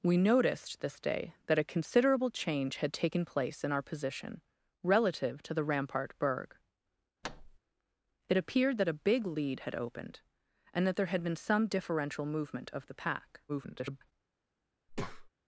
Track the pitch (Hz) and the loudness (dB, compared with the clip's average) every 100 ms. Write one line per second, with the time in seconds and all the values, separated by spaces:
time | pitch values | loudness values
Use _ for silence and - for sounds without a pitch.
0 | 175 180 196 254 175 156 - - 143 - | 4 4 6 6 4 0 -10 -6 -6 -4
1 | - - - - - 156 151 170 - 240 | -2 -2 -6 -12 0 0 2 -2 4 4
2 | 269 269 247 - - 143 135 - 147 - | 6 4 0 -2 -2 0 0 -2 -4 0
3 | 165 175 170 143 131 - 147 143 - 147 | 0 0 -2 -2 -2 -2 -2 -2 -2 -6
4 | 139 - - - _ _ _ _ 175 202 | -6 -6 -10 -12 _ _ _ _ 4 4
5 | 220 - 127 139 - 156 151 143 139 139 | 4 0 -4 -4 -4 -2 0 0 0 -4
6 | 135 - 143 127 - - _ _ _ _ | -4 -2 0 0 -6 -16 _ _ _ _
7 | _ _ - - - - _ _ _ _ | _ _ -14 -12 -18 -20 _ _ _ _
8 | _ _ _ 285 - 262 262 233 180 151 | _ _ _ 0 2 2 2 2 0 0
9 | 196 254 202 156 143 131 - - 120 - | 2 2 0 -2 -2 -2 -4 -4 -6 -6
10 | - - _ _ _ _ _ 180 185 185 | -12 -14 _ _ _ _ _ 0 0 0
11 | 180 180 170 165 - 214 220 190 - 165 | 0 0 0 -2 2 2 2 -2 0 -2
12 | 147 - 147 156 147 123 123 151 - - | -2 -4 -4 -2 -4 -8 -8 -10 -10 -6
13 | 170 143 - - - 143 - - 127 139 | -4 -4 -8 -20 -6 -6 -6 -8 -8 -8
14 | _ _ _ _ _ _ _ _ _ - | _ _ _ _ _ _ _ _ _ -6
15 | - - - _ | -6 -8 -16 _